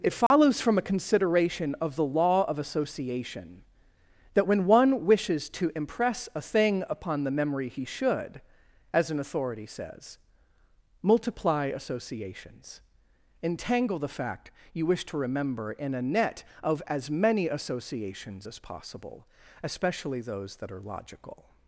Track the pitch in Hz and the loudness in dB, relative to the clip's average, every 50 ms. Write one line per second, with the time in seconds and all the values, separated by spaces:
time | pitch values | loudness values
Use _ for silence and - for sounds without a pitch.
0 | - 180 - - 240 226 277 302 302 285 233 - - 240 214 190 - - 196 185 | 2 0 2 4 4 6 8 8 8 6 6 4 2 4 4 4 2 2 -2 -2
1 | - - 208 202 190 175 170 175 170 175 - - 170 143 139 - 160 156 131 156 | 2 2 4 4 4 6 6 4 4 4 0 -2 -2 -4 -2 -2 -4 -2 0 0
2 | 156 135 135 156 170 180 180 190 196 - 156 147 143 - - 156 151 143 - - | 0 2 4 4 4 6 6 4 4 2 0 -4 -4 -2 -2 -2 -2 -2 -4 -6
3 | 135 123 123 127 120 - - 107 87 82 90 92 - _ _ _ _ _ _ _ | -6 -4 -4 -4 -6 -6 -10 -12 -12 -14 -18 -20 -20 _ _ _ _ _ _ _
4 | _ _ _ _ _ - _ 202 196 175 208 202 180 180 214 233 262 269 269 240 | _ _ _ _ _ 2 _ 2 4 6 4 4 6 8 8 8 8 6 4 2
5 | 156 180 220 202 - - 170 147 - - - - 185 160 - 156 151 147 - - | 6 4 4 4 4 -2 -2 -2 -2 -8 -4 -2 -2 -2 0 -4 -6 -6 -2 0
6 | 240 247 240 - - - _ 151 - - - 220 214 214 202 190 180 - 156 - | 0 0 0 -4 -10 -8 _ -10 -8 0 2 4 4 4 2 0 0 -2 -6 -6
7 | - 175 156 143 143 135 135 147 147 147 143 135 131 123 - 139 131 - - - | -2 -4 -2 0 0 0 0 0 0 0 0 -2 -4 -4 -6 -8 -8 -8 -4 0
8 | 262 262 185 113 - - - - - _ - _ _ _ _ _ _ _ - 165 | 2 2 2 2 -2 -6 -12 -18 -20 _ -20 _ _ _ _ _ _ _ 0 0
9 | 165 160 156 147 139 - - 156 135 127 117 107 107 110 - - 95 80 - - | 2 2 -2 -4 -4 -4 -4 -2 -2 -2 -4 -8 -10 -12 -10 -10 -10 -10 -10 -16
10 | - - - _ _ _ _ _ _ _ _ _ _ _ _ _ _ _ _ _ | -18 -20 -20 _ _ _ _ _ _ _ _ _ _ _ _ _ _ _ _ _
11 | - 190 220 233 - 240 - - - 180 156 147 143 139 - 139 - - 131 123 | 2 4 4 4 2 -4 -8 -2 0 0 0 0 -2 -2 -4 -6 -6 -8 -8 -8
12 | - - 135 110 101 92 90 - - - 110 - - - - - _ _ _ _ | -6 -10 -8 -8 -8 -10 -10 -12 -16 -18 -20 -20 -20 -20 -20 -20 _ _ _ _
13 | _ _ _ _ _ _ _ _ - 170 175 160 - - 247 240 254 220 190 156 | _ _ _ _ _ _ _ _ -4 -4 -4 -4 -2 0 0 2 2 0 -2 -4
14 | 143 139 - - 131 117 95 - _ - _ _ - - - 165 160 165 185 180 | -4 -6 -4 -6 -4 -4 -6 -8 _ -20 _ _ -20 -12 -6 -2 0 0 0 0
15 | - - - 151 135 123 131 143 143 139 127 113 107 107 110 - 147 139 131 127 | -2 -6 -4 -2 -2 0 -2 -2 -2 -2 -2 -4 -4 -6 -6 -6 -4 -4 -2 -2
16 | 123 127 165 220 220 147 - - - - - - - 156 160 147 - - 151 143 | -2 0 2 2 2 0 -2 -8 -18 -20 -18 -4 -2 -2 -2 -2 -2 -4 -4 -4
17 | 120 135 147 160 202 220 226 214 175 156 143 143 - - 139 123 - - - 117 | -4 -4 -2 2 2 2 2 2 0 -2 -2 -4 -4 -6 -6 -6 -6 -8 -8 -6
18 | 107 95 95 - - 110 98 95 101 104 - - - - 92 - - - - 92 | -6 -6 -8 -10 -12 -12 -14 -12 -14 -14 -16 -16 -14 -14 -14 -14 -12 -14 -16 -14
19 | - 78 - - - _ _ _ - - - - - 147 - - - 180 170 - | -14 -14 -16 -16 -20 _ _ _ -20 -20 -16 -10 -8 -8 -4 0 -2 -2 -2 -2
20 | - 147 135 123 110 120 107 98 98 95 - - 107 104 98 95 101 104 98 90 | -6 -4 -4 -4 -4 -4 -4 -4 -6 -8 -10 -10 -10 -10 -10 -10 -10 -8 -10 -10
21 | 92 - - - - - - - - _ _ _ _ | -10 -14 -18 -16 -16 -16 -16 -18 -20 _ _ _ _